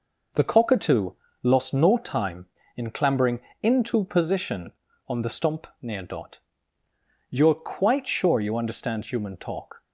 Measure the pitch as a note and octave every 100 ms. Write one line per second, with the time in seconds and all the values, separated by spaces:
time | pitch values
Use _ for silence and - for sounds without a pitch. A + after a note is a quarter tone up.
0 | _ _ _ - C3 A3 A3+ C4 - A#2+
1 | F#2 _ _ _ B2 C3 - C3+ E3 A#3
2 | - C3 G2 F2 F#2 _ _ - A#2 -
3 | C#3+ C3+ B2 A#2+ _ _ G#3+ C4 A3+ A3+
4 | F#3+ F3+ E3 F#3 - F#2+ E2+ _ _ _
5 | - A#2+ A2 - D#3+ D#3 - _ A#2+ G2+
6 | F#2 E2+ - - _ _ _ _ _ _
7 | _ _ _ B2+ D#3+ D#3 - - G3+ C#4
8 | C4+ - F3+ B2 G#2 A2+ A2+ - B2 A2+
9 | A2 A#2+ G2+ F#2+ - F2 - - _